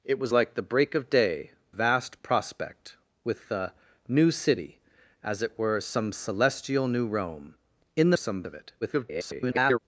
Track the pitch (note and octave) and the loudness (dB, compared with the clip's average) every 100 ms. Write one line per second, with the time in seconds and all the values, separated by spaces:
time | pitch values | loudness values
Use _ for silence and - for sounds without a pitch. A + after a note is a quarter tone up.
0 | - C3+ B2+ A#2+ A2+ - F#2 B2+ C#3+ D#3+ | -2 -2 2 2 2 -2 0 2 2 0
1 | B2 C3 G#2 D#2 - _ _ F#2+ A#2 B2+ | 2 4 4 0 -8 _ _ -2 2 2
2 | - - - A#2+ - - D#2+ - - - | -2 -16 -2 -2 -2 -10 -10 -10 -20 -20
3 | _ _ A#2+ G#2+ - G2+ F#2 _ _ _ | _ _ -6 -6 -4 -6 -6 _ _ _
4 | - C3+ E3 D#3 - G#2+ D2 _ _ _ | -2 4 4 4 0 0 -2 _ _ _
5 | _ _ G#2+ G2+ A2 - A2 G#2+ - B2 | _ _ -6 -4 -4 -2 -2 -2 -2 -2
6 | G#2+ - - G2+ C3+ - - C3+ C3 A#2+ | -2 -4 -8 2 2 0 -4 -2 0 0
7 | A#2 G#2+ F2+ D#2 D2 _ _ _ _ - | 0 -2 -4 -8 -16 _ _ _ _ 2
8 | E3+ F3 - F#2+ F2 D2+ - _ A2+ D3 | 4 4 0 -6 -8 -14 -20 _ -4 -4
9 | A#2 D3 - - B2+ B2 C3+ B2 | -4 -8 -8 -6 -2 2 2 2